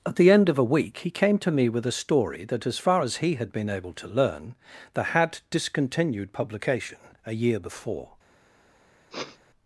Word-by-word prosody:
At - - -5
the 185 -2 +9
end 200 -2 +8
of 160 - +1
a 135 - +5
week 125 -4 0
he 175 - -5
came 200 +3 +3
to 190 -2 -1
me 130 -6 +3
with 120 +1 -3
a 125 - 0
story - - 0
that, - - -5
as - - -2
far 185 0 +3
as 120 - -3
he 165 +2 0
had 115 -4 -7
been 105 -1 -4
able 90 -3 -7
to - - -13
learn, 120 +2 -1 0.4
the - - 0
had 165 0 +1
discontinued 140 - -2
publication - - -4 0.3
a 110 - -6
year 115 0 0
before. 85 - -10
130 Hz, 185 wpm, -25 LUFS, 110-170 Hz, 0.4 s, the